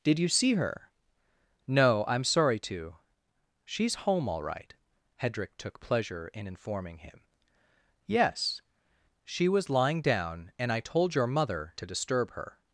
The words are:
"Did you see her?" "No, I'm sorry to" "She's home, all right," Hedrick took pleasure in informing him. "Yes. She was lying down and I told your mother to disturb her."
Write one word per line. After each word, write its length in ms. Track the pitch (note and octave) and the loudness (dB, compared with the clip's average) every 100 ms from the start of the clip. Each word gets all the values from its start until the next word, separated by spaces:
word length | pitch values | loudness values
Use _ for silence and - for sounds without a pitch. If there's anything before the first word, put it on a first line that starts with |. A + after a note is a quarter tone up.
"Did 160 | - D#3 | 2 2
you 80 | F3 | 2
see 280 | - B3+ | 2 2
her?" 360 | G#3+ G#2 - - _ _ _ _ _ _ _ - | 2 0 -4 -14 _ _ _ _ _ _ _ 0
"No, 360 | C3+ C3 G#2+ G#2+ | 6 6 4 2
I'm 160 | B2 | 0
sorry 360 | B2+ E3+ D3 A2 | 2 4 4 2
to" 340 | - F#2 E2 D#2+ _ _ _ _ _ _ | -4 -8 -8 -14 _ _ _ _ _ _
"She's 300 | - - A3+ | -10 -2 -2
home, 320 | - - F#3 A#2+ | 0 0 0 0
all 140 | D#2+ | -2
right," 300 | D2+ E2 - - _ _ _ _ | -4 -8 -12 -20 _ _ _ _
Hedrick 360 | B2 A2+ F#2+ - | -4 -4 -8 -8
took 220 | G2+ - | -12 -12
pleasure 480 | - A#2 G#2+ F2 E2 | -2 0 0 -8 -10
in 180 | A2 G2+ | -10 -10
informing 520 | F#2 - G2+ F2+ E2 | -10 -6 -6 -6 -14
him. 220 | - - _ _ _ _ _ _ _ _ - | -18 -20 _ _ _ _ _ _ _ _ -2
"Yes. 540 | A3 G#3 - - - _ _ _ _ _ _ | 2 2 0 -6 -6 _ _ _ _ _ _
She 240 | - - F3+ | -12 0 2
was 220 | G3 F3+ | 2 2
lying 320 | C3 C3 E3 | 2 2 2
down 500 | D3+ G#2+ E2+ E2 E2+ - | 2 0 -2 -8 -12 -4
and 140 | B2 | -2
I 80 | A2+ | -2
told 360 | - E3 F3+ | 0 0 2
your 120 | D3+ A#2+ | 2 2
mother 480 | C#3+ C3+ E2+ D#2+ - | 0 0 -2 -6 -10
to 80 | F#2+ | -8
disturb 460 | F#2 - B2+ A#2+ | -8 -2 0 0
her." 260 | - - _ _ | -6 -12 _ _